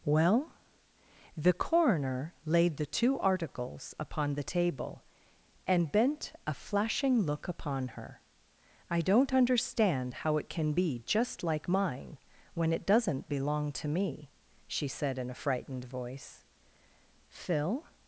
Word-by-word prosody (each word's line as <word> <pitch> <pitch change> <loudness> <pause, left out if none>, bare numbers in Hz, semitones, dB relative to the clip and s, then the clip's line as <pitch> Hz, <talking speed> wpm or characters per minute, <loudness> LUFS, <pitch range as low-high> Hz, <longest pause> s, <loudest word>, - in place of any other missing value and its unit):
"Well?" 170 - +3 0.8
The 180 +4 +5
coroner 165 - +2
laid 170 -1 +3
the 150 - -1
two 240 - +1
articles 165 - -2
upon 145 -1 -2
the 145 0 -3
table 175 -2 -2 0.6
and 175 -5 +3
bent 265 +8 +2
a 155 - 0
flashing 220 - +1
look 150 0 -3
upon 140 -7 -4
her. - - -12 0.7
"I 170 0 +2
don't 245 - +4
understand 220 - +2
how 155 -1 +3
it 150 - -5
can 155 -2 -1
be 150 -9 0
just 225 - 0
like 160 -1 -1
mine 175 -6 -1 0.4
when 165 -2 +1
it 165 - -1
doesn't 200 - +3
belong 145 +1 -1
to 145 +3 -4
me," 150 -4 -2 0.4
she 145 - -1
said 135 -1 -3
in 125 0 -4
a 125 - -9
frightened 130 -2 -2
voice. 125 +1 -9 0.8
"Phil 175 - -2
160 Hz, 135 wpm, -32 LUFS, 140-195 Hz, 0.8 s, The